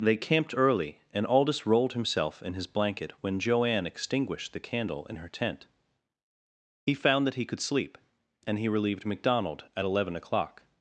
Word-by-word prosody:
They 110 0 +5
camped 160 +5 +2
early, 130 - +3
and 105 +2 0
Aldous 140 +4 +4
rolled 115 +4 +4
himself 115 -10 -1
in 90 - -6
his 90 -1 -6
blanket 105 -2 -2
when 95 -1 -3
Joanne 120 -3 +3
extinguished 130 - -3
the - - -7
candle 110 - -4
in - - -10
her 80 +2 -12
tent. 85 - -4 1.2
He 140 - +4
found 135 0 +4
that 135 - -1
he 120 -2 -2
could - - -7
sleep, - - -1 0.5
and 105 - 0
he 110 +1 -1
relieved 105 -2 0
MacDonald 105 - 0
at 95 - -1
eleven 95 -2 0
o'clock. 85 - -3
110 Hz, 170 wpm, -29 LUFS, 95-130 Hz, 1.2 s, They